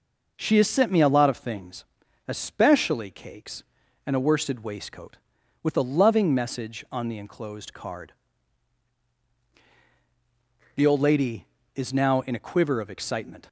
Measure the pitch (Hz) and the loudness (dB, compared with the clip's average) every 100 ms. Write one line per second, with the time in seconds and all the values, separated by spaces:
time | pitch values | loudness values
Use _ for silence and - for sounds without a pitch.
0 | _ _ _ _ - 214 208 - 220 185 | _ _ _ _ 2 4 4 2 2 4
1 | 143 143 143 127 127 104 92 - _ _ | 6 6 4 2 -6 -8 -10 -20 _ _
2 | _ _ - - - - 240 302 - 123 | _ _ -10 -10 -10 2 4 4 2 -4
3 | 101 - - 104 - - _ _ _ _ | -6 -14 -18 -16 -16 -18 _ _ _ _
4 | - 135 135 151 - 123 110 104 - - | -4 -2 2 0 -2 -6 -6 -10 -12 -16
5 | 85 - _ _ _ _ 160 151 127 147 | -18 -20 _ _ _ _ -2 0 0 4
6 | 208 220 190 131 120 - 113 113 - 127 | 4 4 2 2 -2 -6 -10 -12 -8 -6
7 | 117 107 101 - 110 104 - - 104 90 | -6 -6 -12 -12 -10 -10 -14 -12 -12 -10
8 | 85 _ _ _ _ _ _ _ _ _ | -14 _ _ _ _ _ _ _ _ _
9 | _ _ _ _ _ _ _ _ _ _ | _ _ _ _ _ _ _ _ _ _
10 | _ _ _ _ _ _ _ - 147 143 | _ _ _ _ _ _ _ 2 2 4
11 | 147 147 131 110 _ _ _ - 127 135 | 4 2 0 -6 _ _ _ -8 -2 0
12 | 135 131 131 117 - 180 151 123 101 95 | 2 2 0 -8 -2 -2 0 -2 -6 -10
13 | - 117 107 107 - | -8 -8 -8 -18 -20